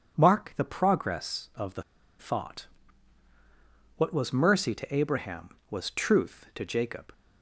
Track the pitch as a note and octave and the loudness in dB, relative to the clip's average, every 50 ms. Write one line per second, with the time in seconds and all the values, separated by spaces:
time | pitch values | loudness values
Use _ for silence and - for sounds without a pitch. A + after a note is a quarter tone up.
0 | _ _ _ - D3+ F3 G3+ G#3 - - - - - - - - F#3 G3 F#3+ - | _ _ _ 6 6 6 6 4 -2 -10 -6 -6 -6 -6 -2 2 2 4 4 2
1 | - G#2 F2 D2+ - - - - - _ _ - G#2 F#2+ - - G2 _ _ _ | 0 -4 -4 -4 -6 -10 -10 -12 -12 _ _ -8 -8 -8 -6 -10 -12 _ _ _
2 | _ _ _ _ - - B2 G#2 C2+ - - - - - - _ _ _ _ _ | _ _ _ _ -8 -6 -6 -6 -6 -8 -14 -18 -18 -18 -20 _ _ _ _ _
3 | _ _ _ _ _ _ _ _ _ _ _ _ _ _ _ _ _ _ _ - | _ _ _ _ _ _ _ _ _ _ _ _ _ _ _ _ _ _ _ -2
4 | D#3+ - - D3+ B2+ - B2+ B2+ D3+ F#3+ G#3 - - B2 G#2+ - - - C#3 C#3+ | -2 0 0 -4 -2 0 0 2 4 4 4 4 2 -2 -4 -4 -6 -4 -2 -2
5 | D3 D3 C#3+ B2 - G#2 F2 E2+ E2 F2 - _ _ _ - F#2+ - - _ - | 0 0 -2 -4 -4 -8 -10 -10 -12 -18 -20 _ _ _ -8 -8 -8 -8 _ -6
6 | - - A3 D#3+ F2+ - - - - - _ - G2+ - - A#2 B2 A#2 - - | 2 4 4 4 4 0 -10 -20 -20 -20 _ -10 -10 -4 -2 -4 -4 -4 -6 -14
7 | - - _ _ _ _ _ _ | -14 -18 _ _ _ _ _ _